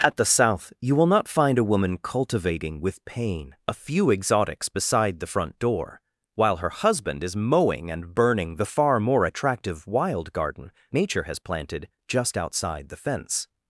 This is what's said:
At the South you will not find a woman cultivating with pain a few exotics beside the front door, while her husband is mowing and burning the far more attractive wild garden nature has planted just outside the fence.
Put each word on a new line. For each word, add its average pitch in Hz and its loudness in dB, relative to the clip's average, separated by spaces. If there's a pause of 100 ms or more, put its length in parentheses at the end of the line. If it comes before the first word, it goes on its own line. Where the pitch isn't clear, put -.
At 147 0
the 113 2
South - 2
you 131 0
will 160 6
not 196 2
find 139 4
a 110 2
woman 95 2
cultivating 82 -2
with 92 -4
pain 87 -6 (120)
a - -2
few 170 0
exotics 101 0
beside 101 0
the 85 -8
front - -4
door, 110 -2 (320)
while 107 4
her 87 -2
husband 101 0
is 90 -4
mowing 104 2
and 85 -8
burning 110 2
the 101 -2
far 143 2
more 113 2
attractive 92 -4
wild 110 -2
garden 73 -4 (200)
nature 139 0
has 78 -6
planted 78 -6 (200)
just 123 -2
outside 80 -4
the - -12
fence. - -6 (220)